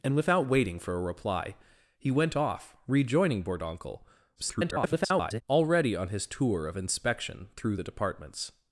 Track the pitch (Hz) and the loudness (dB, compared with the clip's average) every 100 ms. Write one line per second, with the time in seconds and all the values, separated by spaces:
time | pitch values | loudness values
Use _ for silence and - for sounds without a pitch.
0 | 135 143 156 180 135 131 101 85 - 87 | 2 0 2 2 4 2 2 -4 -4 -2
1 | 90 85 107 90 - - _ _ _ _ | -4 -4 -2 -2 -4 -12 _ _ _ _
2 | 135 131 160 151 143 - - _ - 135 | 0 2 2 0 -2 -4 -10 _ 0 2
3 | 127 143 185 110 90 90 82 82 - 50 | 4 4 2 0 -2 -4 -6 -8 -12 -14
4 | - _ _ _ - - 170 - 175 160 | -16 _ _ _ -6 -2 -2 0 0 0
5 | 190 190 85 110 - 147 156 170 135 90 | 0 0 0 -4 2 4 6 4 4 2
6 | 92 101 - - 131 92 78 95 92 - | 0 -2 -4 0 2 2 0 -4 -4 -2
7 | 120 117 - - 95 - 113 98 - - | -2 -2 -6 -10 -16 -4 -2 -2 -4 -4
8 | 98 - 73 - - _ _ | -4 -4 -14 -12 -12 _ _